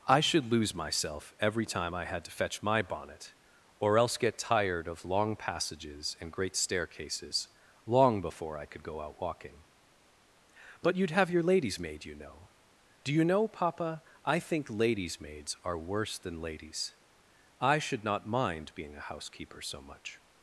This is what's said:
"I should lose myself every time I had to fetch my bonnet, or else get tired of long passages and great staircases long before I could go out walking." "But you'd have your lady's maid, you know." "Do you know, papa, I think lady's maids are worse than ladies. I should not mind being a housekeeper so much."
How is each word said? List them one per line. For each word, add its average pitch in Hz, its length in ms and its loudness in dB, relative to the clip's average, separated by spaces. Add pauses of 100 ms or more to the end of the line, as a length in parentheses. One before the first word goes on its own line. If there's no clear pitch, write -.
"I 135 120 8
should 151 260 4
lose 113 280 2
myself 78 640 -4
every 107 260 2
time 87 280 -2
I 87 120 -4
had 87 200 -4
to - 60 -14
fetch - 320 -2
my 107 180 4
bonnet, 73 540 -8 (420)
or 107 220 6
else 120 180 4
get 110 220 0
tired 92 480 2
of 85 180 -8
long 104 300 2
passages 78 840 -6
and 82 120 -10
great 95 240 -4
staircases - 960 -4 (360)
long 120 340 6
before 80 380 -6
I 73 80 -10
could - 160 -16
go 78 200 -8
out 76 200 -10
walking." 78 420 -8 (1160)
"But 175 140 4
you'd 185 160 2
have 180 180 4
your 175 140 4
lady's 180 340 4
maid, 78 260 -8
you 76 120 -12
know." 73 340 -18 (540)
"Do 139 100 -2
you 160 100 6
know, 196 240 4
papa, 165 560 -2 (200)
I 151 160 4
think 160 300 -2
lady's 107 500 2
maids 76 440 -10
are 87 140 -2
worse 98 400 -4
than 85 220 -8
ladies. 78 560 -8 (640)
I 139 180 4
should 123 280 -4
not 101 220 0
mind 98 480 -2
being 73 200 -10
a 71 140 -14
housekeeper - 520 -12
so 73 200 -10
much." - 400 -16 (220)